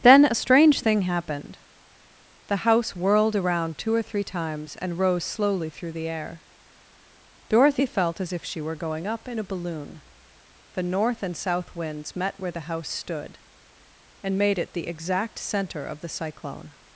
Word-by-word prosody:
Then 270 +3 +12
a 235 - +2
strange 280 +5 +7
thing 215 -3 +3
happened. 170 -5 -4 0.9
The 200 +2 -1
house 225 -2 +4
whirled 210 +4 +3
around 175 -4 0
two 225 - -1
or 230 - +3
three 205 -2 -3
times 155 -5 -6
and 175 -2 -4
rose 180 -2 +2
slowly 200 -6 -1
through 165 +2 -9
the 160 0 -5
air. 165 0 -7 1.1
Dorothy 275 +4 +6
felt 180 -8 -1
as 185 -1 -4
if 175 - -5
she 160 - -5
were 160 +1 -4
going 160 +1 -5
up 225 +3 -4
in 240 -2 -6
a 220 - -2
balloon. 175 -6 -7 0.7
The 185 - -2
north 210 +7 0
and 180 -4 -4
south 180 +2 -3
winds 155 -3 -7
met 185 +2 -2
where 185 -2 -5
the 170 0 -7
house 165 0 -6
stood, - - -6 0.9
and 195 0 -1
made 200 -1 +3
it 170 - -3
the 170 - -5
exact 185 +6 -3
center 190 -8 -3
of 150 - -9
the 170 - -8
cyclone. 155 -1 -8
180 Hz, 175 wpm, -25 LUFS, 165-210 Hz, 1.1 s, Then